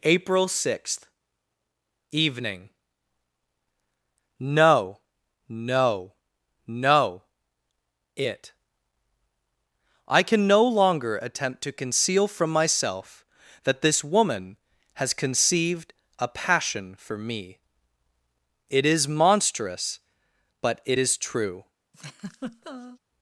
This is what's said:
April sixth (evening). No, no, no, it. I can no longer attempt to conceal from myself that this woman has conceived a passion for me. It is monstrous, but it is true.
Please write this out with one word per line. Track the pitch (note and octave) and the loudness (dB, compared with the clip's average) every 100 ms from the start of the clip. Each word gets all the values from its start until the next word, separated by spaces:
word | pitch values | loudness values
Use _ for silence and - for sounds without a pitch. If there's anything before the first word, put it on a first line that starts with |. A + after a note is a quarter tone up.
April | D#3 F3 F#3 F#3 F#3 | 4 2 2 0 0
sixth | - C3+ G#2 - - - _ _ _ _ _ _ _ _ _ _ | -2 -4 -4 -6 -10 -10 _ _ _ _ _ _ _ _ _ _
(evening). | D3+ D#3 B2 A#2 F#2 G2 _ _ _ _ _ _ _ _ _ _ _ _ _ _ _ _ _ | -2 -2 -2 -8 -8 -16 _ _ _ _ _ _ _ _ _ _ _ _ _ _ _ _ _
No, | C3 D3 D#3+ C#3 F#2+ G2+ _ _ _ _ _ | -2 6 6 6 2 -12 _ _ _ _ _
no, | A2+ A#2 C3 B2+ G2+ F#2 _ _ _ _ _ | -10 -2 2 2 0 -8 _ _ _ _ _
no, | - A#2 C3 D3 A#2 F2+ _ _ _ _ _ _ _ _ _ | -12 -2 4 4 2 -4 _ _ _ _ _ _ _ _ _
it. | - C3 - - _ _ _ _ _ _ _ _ _ _ _ _ _ _ _ - | -6 -6 -6 -18 _ _ _ _ _ _ _ _ _ _ _ _ _ _ _ 2
I | D#3 | 2
can | F#3+ A3 G3+ | 4 2 6
no | G3+ | 6
longer | B3 A3 F#3+ E3 A#2+ G#2 | 6 4 2 2 -2 -6
attempt | A#2+ - C3+ B2+ | -6 -6 -8 -6
to | C#3+ | -12
conceal | - B2+ - - F#3+ G3+ | -8 -4 -2 2 2 0
from | - D#3+ | -2 0
myself | D#3+ D#3+ - A#2 F#2 - - _ _ - - | 0 0 0 -2 -6 -12 -20 _ _ -20 -6
that | - C3 | -4 0
this | D#3+ D3 | 2 0
woman | D3 G3 G#3 G#2+ F#2 G2+ _ _ _ | 0 0 2 -2 -10 -20 _ _ _
has | - C3+ | -6 -4
conceived | - C3+ B2+ - F3 E3 E3+ - _ _ - | -2 -2 0 2 2 0 -4 -10 _ _ -8
a | B2 | -8
passion | - - F3 - - F#2+ F#2+ | -6 0 0 0 -6 -10 -18
for | - G#2+ | -12 -8
me. | A2+ A2+ F#2 - _ _ _ _ _ _ _ _ _ _ _ | -6 -8 -10 -20 _ _ _ _ _ _ _ _ _ _ _
It | C3+ C#3+ | 0 2
is | D#3+ C#3+ | 0 0
monstrous, | D3+ E3+ G#3 - - G2 F2+ - - _ _ _ _ _ _ | 2 4 4 0 -4 -10 -6 -8 -10 _ _ _ _ _ _
but | A#2+ A2 | -4 -4
it | - B2+ | -2 0
is | C3 - | 0 -2
true. | - B2 G#2 F2+ - _ _ _ C#3+ - G3 - C4 - E4 B3+ B3 B3 _ _ | -4 -4 -4 -8 -18 _ _ _ -20 -16 -18 -14 -16 -14 -18 -18 -18 -20 _ _